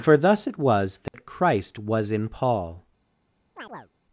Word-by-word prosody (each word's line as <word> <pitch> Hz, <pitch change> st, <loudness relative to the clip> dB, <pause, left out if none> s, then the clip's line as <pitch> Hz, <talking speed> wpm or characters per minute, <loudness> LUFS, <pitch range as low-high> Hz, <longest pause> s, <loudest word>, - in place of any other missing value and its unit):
For 155 Hz, -2 st, +7 dB
thus 205 Hz, +7 st, +3 dB
it -, -, -6 dB
was 100 Hz, -, +1 dB
that -, -, -14 dB
Christ 100 Hz, +4 st, -1 dB
was 110 Hz, 0 st, -3 dB
in 110 Hz, 0 st, -3 dB
Paul. 95 Hz, -11 st, -3 dB
110 Hz, 130 wpm, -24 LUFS, 100-140 Hz, -, For